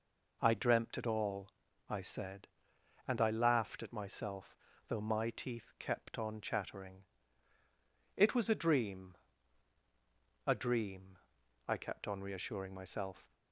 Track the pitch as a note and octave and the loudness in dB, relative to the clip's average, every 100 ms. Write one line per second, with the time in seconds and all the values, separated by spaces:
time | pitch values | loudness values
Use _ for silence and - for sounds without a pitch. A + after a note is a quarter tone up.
0 | _ _ _ _ A#2+ A#2 A#2+ A#2 A2+ - | _ _ _ _ 4 4 6 4 4 -4
1 | A#2 A2 G#2 G2 G2 _ _ _ _ G#2 | 0 0 0 -2 -8 _ _ _ _ -4
2 | F#2+ - F#2+ G2 - _ _ _ _ _ | -2 -4 -4 -8 -16 _ _ _ _ _
3 | - B2 A2 A2 A#2+ A#2+ A2 - A2+ A2 | -4 2 2 6 6 6 2 -6 -6 -4
4 | G2+ - G#2+ G2 - - - - - A2+ | -4 -4 -4 -4 -10 -20 -20 -20 -4 -2
5 | G#2+ A2 A2+ - C3+ A#2 - _ - - | 2 2 0 -2 -6 -8 -10 _ -4 -4
6 | - - A2 G#2+ - A2 F#2+ G2+ F#2+ F#2+ | -4 -4 -4 -4 -2 -2 -2 -10 -12 -16
7 | - _ _ _ _ _ _ _ _ _ | -20 _ _ _ _ _ _ _ _ _
8 | _ - G#3+ B3 A3 G#3 E3 C#3+ G#2+ F#2+ | _ 2 4 4 2 2 4 2 2 -6
9 | F#2 F2 _ _ _ _ _ _ _ _ | -12 -18 _ _ _ _ _ _ _ _
10 | _ _ _ _ - A#2+ B2 A#2+ G#2 F#2+ | _ _ _ _ 0 0 2 0 0 -6
11 | F#2+ F#2+ _ _ _ _ - A2 - - | -14 -20 _ _ _ _ -4 -2 -2 -6
12 | - G2 G2 F#2+ - G#2 F#2+ F#2+ F#2+ A2 | -4 -4 -4 -6 -6 -6 -6 -8 -6 -4
13 | F#2+ F#2+ - _ _ | -6 -8 -20 _ _